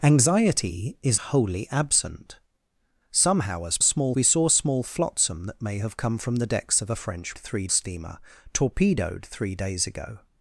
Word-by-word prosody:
Anxiety 145 - +3
is 125 -7 +3
wholly 105 -4 -2
absent. 145 +1 0 0.7
Some 185 +1 +4
hours 85 - -3
small, 135 -3 +3
we 130 - +1
saw 165 +4 +5
small 135 -5 +3
flotsam 85 +4 -1
that 110 - -13
may 105 -2 -6
have 110 -1 -7
come 115 -1 -3
from 120 +1 -4
the 120 0 -2
decks - - +1
of - - -10
a - - -3
French 85 0 -9
three 95 -3 -7
steamer, 85 -2 -2 0.4
torpedoed 185 +8 0
three 100 -5 -7
days 95 -2 -3
ago. - - -12
115 Hz, 155 wpm, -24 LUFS, 95-145 Hz, 0.7 s, saw